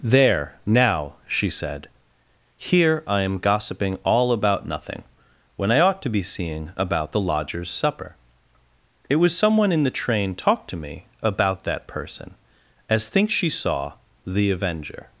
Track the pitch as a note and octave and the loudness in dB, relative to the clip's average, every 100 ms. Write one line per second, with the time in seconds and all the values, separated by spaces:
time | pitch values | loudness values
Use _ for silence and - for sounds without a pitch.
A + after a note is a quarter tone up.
0 | A#2 C3 B2+ E2+ D2 - - A#2 B2 E2+ | 4 4 6 2 -2 -8 2 4 4 2
1 | D2 - - - F#2+ - D2+ C#2+ - _ | -4 -12 -8 -4 -2 -2 -6 -6 -12 _
2 | _ _ _ _ _ _ - F3+ E3 D#3 | _ _ _ _ _ _ 0 4 4 2
3 | - G2+ F#2+ F#2 G2+ G#2+ - - G2 F#2+ | 0 0 0 0 2 2 -2 -4 -2 0
4 | - A2+ B2 A#2 G#2 G2 E2 D#2 - - | 2 2 2 2 0 0 -4 -8 -8 -12
5 | - _ _ _ _ - G2 B2 F#3 F#3 | -14 _ _ _ _ -4 0 4 2 0
6 | C3 G#2+ F2+ - E2+ D#2 D#2 D#2+ F2 E2 | -4 -2 -2 -6 -6 -6 -8 -6 -2 -2
7 | D2+ G#2+ F#2 D2+ D2+ F2 F2 - D3 - | -2 -2 0 -2 -4 -8 -8 -2 -4 -4
8 | - - _ _ _ _ _ _ _ _ | -16 -18 _ _ _ _ _ _ _ _
9 | _ D3+ E3+ - G#3+ A3 G3+ E3 C#3 - | _ 2 2 4 2 4 4 2 0 0
10 | - A2 G2 F#2 - A#3+ - E2+ D2 E2 | 0 0 0 0 0 0 -2 -10 -10 -12
11 | - _ A2 G2 G2 F#2 - D2+ - D2+ | -16 _ -2 2 0 0 -4 -6 -6 -10
12 | - - - - _ _ _ _ - A2+ | -8 -12 -14 -18 _ _ _ _ 0 0
13 | - F#3+ G#3 - E3 - F#2 C#2+ C#2+ - | 2 0 2 0 -2 -2 -2 -2 -4 -12
14 | _ _ - F#2+ G2+ F#2 F#2+ D#2+ D2 - | _ _ -4 0 0 0 -2 -4 -10 -14
15 | - _ | -18 _